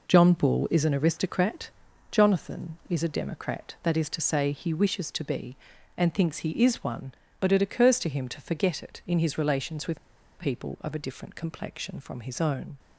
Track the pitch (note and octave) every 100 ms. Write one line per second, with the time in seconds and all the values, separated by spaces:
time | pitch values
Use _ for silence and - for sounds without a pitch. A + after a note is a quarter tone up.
0 | - F3 F3 E3+ C#3 B2+ C#3 E3 D3+ C#3+
1 | D#3 - - - F#3 - - - - _
2 | - - G#3 G3 - - - D#3+ - E3
3 | D#3+ D3+ C#3 D3+ - - - - E3+ D#3+
4 | D#3 - D#3+ D3+ C#3+ C#3+ E3+ D#3+ G3 -
5 | E3+ - D3+ C#3 A#2+ C3 - - - -
6 | E3+ - F3 - D#3+ E3 B3 A3+ B2+ A#2
7 | C3 - _ _ F#3 F#3+ G3 - B3 A#3+
8 | D#3+ C3+ B2+ - - D#3 F#3 - - -
9 | - F3 D#3+ - D3+ C#3 - D#3 - D#3+
10 | _ _ _ _ D#3 A#2+ C#3+ - - D3+
11 | C3+ - - - E3 - - - - C#3
12 | - C3 A#2 - D#3+ C3 C#3 C#3+ _